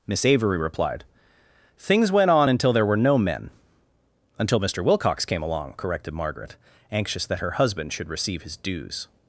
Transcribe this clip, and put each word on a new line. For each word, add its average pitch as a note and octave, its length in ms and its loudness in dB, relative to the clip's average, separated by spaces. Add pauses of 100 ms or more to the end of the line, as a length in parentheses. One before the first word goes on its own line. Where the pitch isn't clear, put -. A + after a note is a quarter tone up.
Miss G2+ 180 -2
Avery A2+ 320 4
replied: D#2+ 460 -2 (720)
"Things G#3 340 2
went F#3+ 200 4
on D3 180 6
until B2+ 240 4
there A2+ 140 4
were G#2 100 4
no C3 220 4
men." D#2+ 320 -2 (880)
"Until A2+ 220 0
Mister F#2 220 -4
Wilcox G#2 440 0
came E2+ 160 -2
along," D#2 320 -6
corrected E2 400 -6
Margaret, D#2 420 -8 (340)
anxious G#2 360 -4
that F2 140 -4
her F2 120 -4
husband F#2+ 400 0
should E2 160 -8
receive D#2+ 360 -6
his D2+ 120 -12
dues. D#2 520 -8 (200)